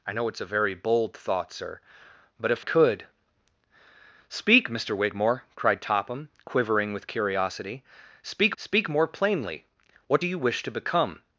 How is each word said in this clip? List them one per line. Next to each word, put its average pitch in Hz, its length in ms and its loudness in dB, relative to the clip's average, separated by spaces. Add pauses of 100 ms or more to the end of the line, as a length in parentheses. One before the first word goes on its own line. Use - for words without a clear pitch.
I 101 80 -8
know 113 140 -2
it's - 140 -6
a 101 40 -6
very 101 300 0
bold 113 380 0
thought, 92 400 -4
sir, 87 260 -10 (600)
but 113 120 2
if 120 140 -2
could' 127 460 4 (1200)
'Speak, 233 420 4
Mister 113 240 -4
Wigmore,' 104 480 0 (100)
cried 107 260 2
Topham, 123 500 -2 (140)
quivering 107 480 0
with 101 140 -6
curiosity, 98 800 -4 (400)
'speak - 340 -2
speak 208 340 -2
more 151 160 2
plainly. 156 600 -4 (420)
What 151 160 4
do 180 60 -2
you 180 120 -4
wish 123 240 0
to - 80 -6
become? 117 480 -2 (200)